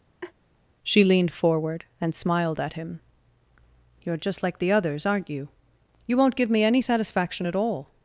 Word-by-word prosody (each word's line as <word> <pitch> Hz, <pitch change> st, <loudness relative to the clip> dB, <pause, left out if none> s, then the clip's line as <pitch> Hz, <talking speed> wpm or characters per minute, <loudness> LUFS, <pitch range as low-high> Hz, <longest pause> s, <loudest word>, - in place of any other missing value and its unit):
She 210 Hz, -2 st, +6 dB
leaned 185 Hz, -3 st, +4 dB
forward 160 Hz, 0 st, -1 dB
and 165 Hz, -2 st, -3 dB
smiled 170 Hz, -3 st, 0 dB
at 145 Hz, -, -4 dB
him. 165 Hz, 0 st, -10 dB, 1.0 s
"You're 170 Hz, -1 st, -4 dB
just 190 Hz, +3 st, -4 dB
like 180 Hz, -3 st, -3 dB
the 180 Hz, +2 st, 0 dB
others, 165 Hz, -8 st, +1 dB
aren't 200 Hz, -5 st, -1 dB
you? 140 Hz, -1 st, -8 dB, 0.6 s
You 245 Hz, +2 st, 0 dB
won't 265 Hz, -2 st, +4 dB
give 245 Hz, -3 st, +1 dB
me 220 Hz, -1 st, +3 dB
any 245 Hz, +4 st, +4 dB
satisfaction 200 Hz, -7 st, -1 dB
at 175 Hz, +1 st, -3 dB
all." 195 Hz, -, -2 dB
180 Hz, 165 wpm, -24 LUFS, 165-215 Hz, 1.0 s, She